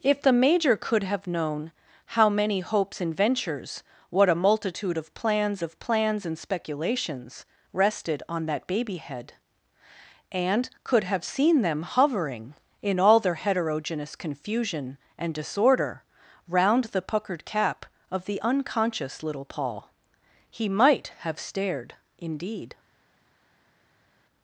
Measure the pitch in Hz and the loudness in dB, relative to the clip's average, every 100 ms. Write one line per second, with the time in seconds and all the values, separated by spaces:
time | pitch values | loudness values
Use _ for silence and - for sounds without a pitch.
0 | 262 277 277 247 262 339 311 208 - 220 | 4 4 4 6 6 4 4 0 2 0
1 | 202 202 180 170 156 151 160 _ _ _ | 0 -4 -2 -2 -2 -2 -6 _ _ _
2 | _ 226 214 208 208 196 170 214 196 - | _ 2 4 4 0 -2 0 0 0 -2
3 | 170 160 214 262 - 143 - - _ _ | -4 2 0 2 -4 -6 -8 -14 _ _
4 | _ 185 190 170 190 214 196 - 190 160 | _ 4 4 6 4 2 -2 -4 -4 -4
5 | 147 - 226 214 208 202 175 _ - 220 | -6 -6 -2 0 -2 -2 -6 _ -2 0
6 | 220 214 180 160 - 180 - 147 170 247 | 0 -2 -4 -6 -4 -6 -4 -4 -2 -2
7 | - 131 123 - - _ _ 175 202 - | -4 -8 -10 -18 -20 _ _ 0 0 0
8 | - 147 - 170 160 147 - 196 233 180 | -4 -4 -4 -4 -2 -4 -2 -4 -4 -8
9 | - 127 120 _ _ _ _ _ - - | -8 -10 -10 _ _ _ _ _ -20 -20
10 | - _ _ 185 180 214 247 _ - 240 | -20 _ _ -4 0 0 -2 _ 0 2
11 | 185 190 - - 302 311 185 151 170 - | 2 -4 -4 0 4 4 2 0 -2 2
12 | 285 226 151 117 113 - _ _ 202 185 | 2 2 -4 -6 -10 -18 _ _ -2 4
13 | 196 226 190 170 208 185 165 156 151 156 | 6 6 4 0 0 0 0 -2 -4 -6
14 | 147 - 165 143 - 226 220 156 131 135 | -6 -8 -8 -8 -4 -4 -2 -4 -6 -10
15 | _ - 170 151 147 - 233 247 139 - | _ -6 -4 -4 -6 2 4 4 0 -4
16 | _ _ - - - 180 190 240 240 190 | _ _ -20 -20 0 2 4 4 2 -4
17 | - 214 - 165 - 214 190 - - _ | -2 -4 -2 -10 -4 0 0 -2 -14 _
18 | _ 185 180 202 226 277 262 226 226 - | _ -6 -4 -2 0 0 -2 -2 -2 -2
19 | 135 - 156 143 139 - 131 104 - _ | -8 -6 -6 -6 -8 -4 -4 -4 -14 _
20 | _ _ _ _ _ - 214 196 269 233 | _ _ _ _ _ -6 -2 4 4 4
21 | - - 165 151 - - 196 143 120 - | -2 -8 -6 -6 -8 -4 -2 -4 -8 -20
22 | _ _ 170 151 180 220 127 - _ _ | _ _ -8 -6 -6 -8 -10 -16 _ _
23 | _ _ _ _ _ _ _ _ _ _ | _ _ _ _ _ _ _ _ _ _
24 | _ _ _ _ | _ _ _ _